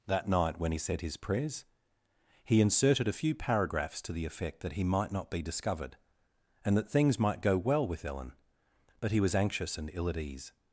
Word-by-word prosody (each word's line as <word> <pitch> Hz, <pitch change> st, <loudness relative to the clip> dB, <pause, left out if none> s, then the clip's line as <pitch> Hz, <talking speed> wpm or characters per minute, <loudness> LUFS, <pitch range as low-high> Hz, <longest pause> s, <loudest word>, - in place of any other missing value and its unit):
That 95 Hz, +1 st, 0 dB
night 85 Hz, -4 st, +2 dB
when 85 Hz, -1 st, -1 dB
he 80 Hz, -, -2 dB
said 80 Hz, -, -3 dB
his -, -, -5 dB
prayers, 145 Hz, +2 st, -3 dB, 0.8 s
he 110 Hz, -1 st, +6 dB
inserted 125 Hz, +5 st, +5 dB
a 105 Hz, -, +2 dB
few 155 Hz, +7 st, -1 dB
paragraphs -, -, -1 dB
to -, -, -7 dB
the 85 Hz, 0 st, -4 dB
effect 80 Hz, -, -7 dB
that -, -, -6 dB
he 95 Hz, -2 st, -2 dB
might 95 Hz, +2 st, 0 dB
not 95 Hz, -1 st, -5 dB
be 85 Hz, -2 st, -3 dB
discovered, 80 Hz, +1 st, -4 dB, 0.7 s
and 100 Hz, 0 st, +4 dB
that 105 Hz, -, 0 dB
things 145 Hz, -3 st, +4 dB
might 105 Hz, -2 st, +1 dB
go 95 Hz, -3 st, +4 dB
well 140 Hz, +6 st, +2 dB
with 85 Hz, -4 st, -7 dB
Ellen, 70 Hz, -3 st, -8 dB, 0.7 s
but 110 Hz, -, -2 dB
he 110 Hz, -1 st, +3 dB
was 95 Hz, -1 st, +2 dB
anxious 95 Hz, -3 st, 0 dB
and 75 Hz, -1 st, -8 dB
ill 85 Hz, -1 st, -3 dB
at 85 Hz, -, -3 dB
ease. 70 Hz, -4 st, -8 dB
95 Hz, 205 wpm, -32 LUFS, 80-110 Hz, 0.8 s, he